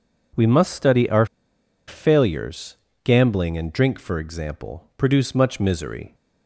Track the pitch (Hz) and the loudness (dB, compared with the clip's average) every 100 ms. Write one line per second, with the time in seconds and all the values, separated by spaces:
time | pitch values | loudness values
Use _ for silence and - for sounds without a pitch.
0 | _ _ _ - 113 135 180 - 139 123 | _ _ _ 0 4 4 2 0 0 2
1 | 120 107 113 _ _ _ _ _ - - | 2 2 0 _ _ _ _ _ -20 -4
2 | 156 151 113 73 57 - - _ _ _ | 2 2 2 -2 -10 -12 -18 _ _ _
3 | - 123 127 98 85 82 80 101 131 - | 2 4 4 2 -2 -4 -6 -2 -2 -2
4 | - 85 80 82 76 76 52 76 _ - | -6 -6 -6 -8 -10 -10 -12 -14 _ -4
5 | 131 139 127 127 131 - 98 85 69 57 | 2 2 0 0 0 0 -2 -2 -6 -12
6 | - _ _ _ | -14 _ _ _